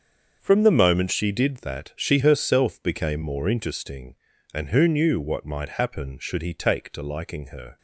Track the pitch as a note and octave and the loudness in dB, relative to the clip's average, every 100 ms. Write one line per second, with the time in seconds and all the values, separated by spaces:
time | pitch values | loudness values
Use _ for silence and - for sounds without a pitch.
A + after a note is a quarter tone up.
0 | _ _ _ _ - G3 G#3+ D3 F2+ F2 | _ _ _ _ 2 6 6 6 6 6
1 | F#2 - G#2 G2+ C#3 C3 - C2+ - - | 2 0 -2 0 -2 -2 -8 -8 -12 -12
2 | - C#3+ C#3+ D3 - C3 A#2+ - F2+ - | 0 4 4 2 2 2 0 -2 -6 -2
3 | D#2 D2+ D#2 C#2+ D#2+ A#2 - - - C2+ | -2 -2 -4 -2 -2 -2 -4 -8 -10 -12
4 | B1+ - _ _ _ D2+ D2 A2+ E3+ D3 | -14 -20 _ _ _ -8 0 2 4 2
5 | E3 G2+ D2 D2+ D2 D2 D2 - B2 - | 2 0 -2 -4 -4 -6 -6 -4 -4 -4
6 | C#2 C2+ - F2 E2+ E2 A#2 D#2+ - - | -8 -10 -8 -6 -6 -2 -2 -2 -6 -10
7 | D2 D2 E2+ D#2 C#2+ C#2+ B1 - | -6 -6 -8 -10 -10 -14 -16 -18